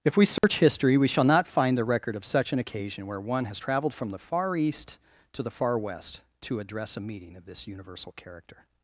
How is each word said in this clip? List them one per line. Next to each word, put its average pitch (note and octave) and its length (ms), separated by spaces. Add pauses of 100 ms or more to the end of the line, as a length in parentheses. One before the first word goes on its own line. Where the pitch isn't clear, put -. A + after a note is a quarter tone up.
If - 140
we G3+ 80
search - 320
history C#3 400
we C#3 100
shall C3+ 180
not D#3 220
find B2+ 300
the A#2 60
record A#2 320
of G2+ 100
such - 280
an C3 60
occasion G2+ 460
where G2 160
one A#2+ 240
has G2+ 140
traveled C3+ 360
from A2 180
the F#2+ 60
far F3+ 380
east D#3 420 (360)
to B2+ 100
the A2 80
far A#2+ 260
west G2+ 440 (220)
to A2+ 180
address G#2+ 340
a G#2 60
meeting F#2 340
of F2 100
this F#2+ 220
universal F#2 460
character. - 520 (180)